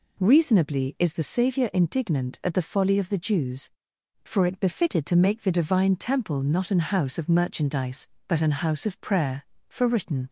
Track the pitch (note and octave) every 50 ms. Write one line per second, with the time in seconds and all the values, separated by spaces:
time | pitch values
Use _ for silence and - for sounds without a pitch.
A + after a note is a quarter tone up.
0 | _ _ _ _ F#3 G3 C4+ D#4+ D#4+ - A3+ F#3 D3+ - C#3+ C#3 C3+ C3 - _
1 | F3+ E3 - - D3+ - - B3 A#3+ C4 B3 C4+ B3+ G#3+ - F#3 F3 D#3+ - C4
2 | A#3+ - D#3 C3+ B2+ B2+ - - - F3+ - F#3 E3 - - G3+ F#3+ F#3+ G3 G3+
3 | F#3 - G3+ F3 - - G#3+ F3 C3+ B2+ B2+ C3+ - - _ _ _ _ _ _
4 | _ _ _ _ _ - - G#3 F3+ F3 F#3+ _ - F#3 - - E4+ E4 - E3
5 | C#3+ - F3+ F3 F3+ G3 A3 - - G3+ D#3+ F3 D#3+ D#3+ F#3+ F#3 F#3+ F#3+ F#3+ F#3
6 | - - C4+ C4+ A3 - D3 C3+ C3+ C#3+ D#3 F3+ F#3+ - G3 F3+ D#3+ - G3+ F#3
7 | C#3+ C3 - - D3+ E3 E3+ F3 F3 E3+ - - D3+ C#3 D3+ C#3 C3 B2+ B2+ -
8 | - _ - - _ - F3+ D#3 D#3+ D#3 D3 C#3 F3 D#3+ D#3 D3 - G#3+ F#3 _
9 | - - G3+ F3+ D3+ C3+ C3 C#3+ _ _ - - _ _ - - B3+ A#3+ B3 G#3+
10 | - - D3 C3 B2+ C3